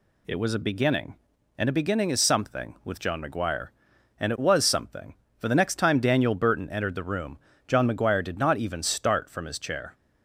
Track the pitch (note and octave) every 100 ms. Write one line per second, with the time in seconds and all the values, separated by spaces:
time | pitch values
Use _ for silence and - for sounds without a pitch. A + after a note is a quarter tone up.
0 | _ _ - F#2 A2 A2 G#2 G2+ C#3+ G#2
1 | G#1+ - _ _ _ - A#2+ C#3 D3+ A3
2 | F#3+ B2 - A#2+ G2+ C2 A#1+ - - F#2
3 | F#2 E2 D2+ E2+ E2+ C2+ - _ _ _
4 | _ _ G#2 A#2+ C#3+ F#3 - D#2 A1+ -
5 | - - _ _ A2+ C3+ F#3+ - F3 C#3+
6 | B2 B2+ B2 G2 A#2 F2 F#2+ G#2 G2+ F2+
7 | F2 G2 D2 C#2+ _ _ - B2+ A#2+ A2+
8 | A2+ G2 F2+ F2+ C#3+ C#3+ A2 E2+ - -
9 | A#2+ G2+ - - D#2+ - - D2 - _
10 | _ _